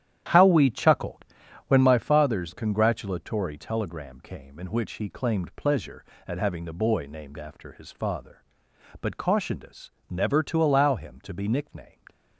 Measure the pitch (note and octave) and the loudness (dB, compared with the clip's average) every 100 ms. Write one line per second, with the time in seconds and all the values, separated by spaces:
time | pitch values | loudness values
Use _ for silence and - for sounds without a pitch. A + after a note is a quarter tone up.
0 | _ _ - E3+ F#3+ E3 C#3 - - D3+ | _ _ 2 6 8 6 4 4 2 4
1 | - - - _ - - _ C3+ C3 B2 | -2 -10 -20 _ -20 -20 _ 4 6 4
2 | - D3+ C#3+ G#2 E2+ - G#2+ G2+ A2 A#2 | 4 4 4 0 -4 -4 -2 2 2 2
3 | G2+ F2+ - A2 F2+ D2+ - A2+ F#2+ D#2 | -4 -6 -4 -4 -4 -6 -6 -4 -4 -8
4 | C#2 C2 - E2 C2+ D2 F2+ A2+ B2 - | -12 -16 -14 -14 -14 -12 -4 -4 -4 -6
5 | G#2 - B2 G#2+ E2+ - D3 C#3+ D2 C2 | -8 -4 -2 -2 -4 -4 -2 -2 -4 -18
6 | _ - - F2+ G#2 F2 E2+ E2 A2 G2 | _ -20 -10 -4 -4 -4 -8 -4 -2 -2
7 | C#2+ D#2 C#2+ C#2+ D2+ - D2 - D#2 - | -4 -12 -12 -12 -14 -14 -20 -18 -20 -8
8 | G#2+ E2 C2+ - _ _ _ _ _ - | -6 -6 -10 -20 _ _ _ _ _ -8
9 | G#2+ - - G#3 - D#2+ - - - _ | -8 -4 -2 -2 -2 -8 -10 -20 -20 _
10 | _ F2+ G#2 C#3+ D3+ D#3+ D#3+ C#3 C#3+ A2+ | _ -4 0 0 0 0 2 4 2 0
11 | D2 B1+ - F2+ G2+ C3 - - - _ | -6 -14 -12 -6 -2 -2 -4 -18 -18 _
12 | _ _ _ | _ _ _